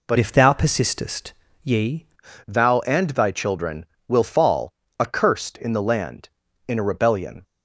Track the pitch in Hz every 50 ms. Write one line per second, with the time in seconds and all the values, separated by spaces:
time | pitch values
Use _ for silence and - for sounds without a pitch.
0 | _ - 120 120 110 - - 139 127 135 147 - 160 147 - - 123 - - -
1 | - - - - _ - - _ _ _ _ _ _ 139 120 107 107 117 151 160
2 | _ _ _ _ _ - - - - - 98 117 117 123 123 123 - - 135 170
3 | 196 156 131 127 110 101 90 - - 107 98 80 85 82 76 78 80 _ _ _
4 | _ - 120 120 110 - - 170 165 123 82 67 60 - _ _ _ _ _ -
5 | 113 - - - - 196 113 - - - _ - - 117 113 107 101 107 117 107
6 | 90 67 60 - - _ _ _ _ _ _ _ _ - 120 113 101 101 92 -
7 | 117 117 110 95 87 71 - 90 98 _ _ _